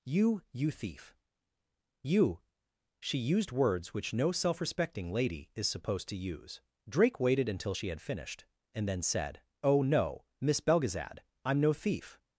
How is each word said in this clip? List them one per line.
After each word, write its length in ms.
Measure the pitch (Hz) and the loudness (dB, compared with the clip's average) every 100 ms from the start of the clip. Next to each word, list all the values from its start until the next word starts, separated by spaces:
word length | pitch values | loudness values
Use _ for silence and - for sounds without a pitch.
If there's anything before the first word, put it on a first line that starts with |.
"You 380 | 127 170 220 214 _ | 0 2 2 2 _
you 200 | 120 151 | -2 -2
thief! 440 | - 101 71 - _ _ _ _ _ _ _ _ _ | -2 -8 -8 -18 _ _ _ _ _ _ _ _ _
You" 400 | 135 202 135 85 _ _ _ _ _ _ | 0 4 4 2 _ _ _ _ _ _
She 180 | - 143 | -4 -2
used 340 | 120 196 202 | 2 0 0
words 420 | 127 127 90 90 | 2 2 2 -2
which 200 | 107 - | -8 -4
no 180 | 110 151 | 0 0
self 280 | 175 175 170 | 2 0 0
respecting 520 | 165 - 165 - 87 | -4 -2 -4 -4 -4
lady 400 | 101 127 80 - | 0 0 -2 -8
is 120 | - 101 | -4 -4
supposed 400 | - - 98 - | -2 -2 -4 -4
to 60 | |
use. 460 | 98 92 82 - - _ _ - | -6 -6 -6 -10 -18 _ _ -4
Drake 300 | 131 240 - | 2 2 4
waited 280 | 127 135 117 | 2 4 0
until 280 | 95 104 | -2 -4
she 140 | 95 101 | -4 -4
had 120 | 78 | -6
finished, 460 | - 104 64 - _ _ _ | -6 -8 -8 -14 _ _ _
and 140 | 117 101 | -4 -2
then 140 | 92 | 0
said: 400 | 80 98 73 - _ _ | -2 -2 -4 -8 _ _
"Oh, 200 | 139 143 | 2 4
no, 420 | 135 147 80 - _ _ | 4 2 0 -4 _ _
Miss 200 | 135 143 | 0 0
Belgezad; 640 | - 170 123 92 69 - _ _ | 2 2 2 -4 -8 -12 _ _
I'm 160 | 127 139 | -2 2
no 140 | 151 | 2
thief. 460 | 151 - 131 - - _ | 2 -2 -4 -8 -20 _